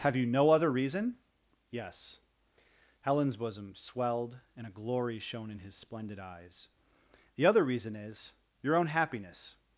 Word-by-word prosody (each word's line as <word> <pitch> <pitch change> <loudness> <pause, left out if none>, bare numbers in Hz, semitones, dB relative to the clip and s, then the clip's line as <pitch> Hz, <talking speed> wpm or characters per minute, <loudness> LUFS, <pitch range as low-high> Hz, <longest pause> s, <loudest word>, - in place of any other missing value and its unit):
"Have 145 -2 +3
you 130 -1 +2
no 135 +5 +5
other 160 0 +7
reason?" 190 - -1 0.5
"Yes." - - -9 0.8
Helen's 140 -2 +2
bosom 105 -3 -8
swelled 120 +2 -2 0.2
and 115 - -13
a 115 - -13
glory 120 +2 -3
shone 110 0 -8
in 105 - -12
his 100 +1 -16
splendid 105 0 -11
eyes. 90 -1 -14 0.7
"The 145 - +1
other 205 +5 +8
reason 120 -4 -3
is, 105 0 -10 0.3
your 155 +5 +3
own 175 0 +4
happiness!" 135 - -2
120 Hz, 145 wpm, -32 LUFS, 105-140 Hz, 0.8 s, other